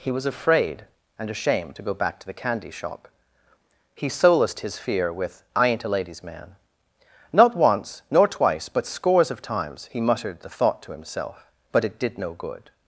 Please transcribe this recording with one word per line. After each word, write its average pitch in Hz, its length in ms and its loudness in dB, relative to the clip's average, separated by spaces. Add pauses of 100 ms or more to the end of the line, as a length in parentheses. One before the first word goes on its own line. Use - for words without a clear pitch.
He - 80 -4
was 131 160 -4
afraid 131 600 0 (320)
and 110 100 -6
ashamed 104 460 -2
to - 80 -16
go 104 120 -4
back 92 280 -4
to - 40 -18
the 95 80 -10
candy 107 380 -6
shop. - 380 -10 (840)
He - 140 -6
solaced 151 540 4
his 104 180 -8
fear 90 320 -2
with, 90 320 -6 (140)
"I 123 100 4
ain't 113 160 0
a 113 60 -6
ladies' 92 340 -4
man." 85 320 -14 (760)
Not 233 240 8
once, 113 520 2
nor 175 160 6
twice, 95 440 0
but - 180 -2
scores 180 420 2
of 120 120 -8
times, 82 500 -6
he 120 80 -6
muttered 113 400 0
the - 100 -14
thought - 340 0
to 90 100 -12
himself, - 520 -10 (280)
but 117 100 4
it 110 160 -6
did 123 180 -4
no 92 160 -6
good. 73 380 -12 (160)